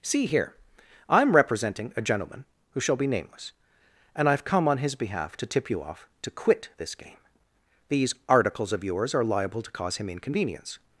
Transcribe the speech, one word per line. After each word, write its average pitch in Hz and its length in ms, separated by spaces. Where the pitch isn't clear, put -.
"See 285 240
here, 131 300
I'm 220 280
representing 113 600
a 123 60
gentleman 107 440
who - 80
shall 135 160
be 139 120
nameless, - 440
and 147 120
I've 143 180
come 180 220
on 143 120
his 135 160
behalf 98 420
to - 80
tip - 240
you 90 140
off 78 240
to - 80
quit - 460
this - 180
game. - 220
These 135 260
articles 110 460
of 95 100
yours 98 300
are 131 100
liable 101 380
to - 100
cause 90 260
him 104 120
inconvenience." 127 680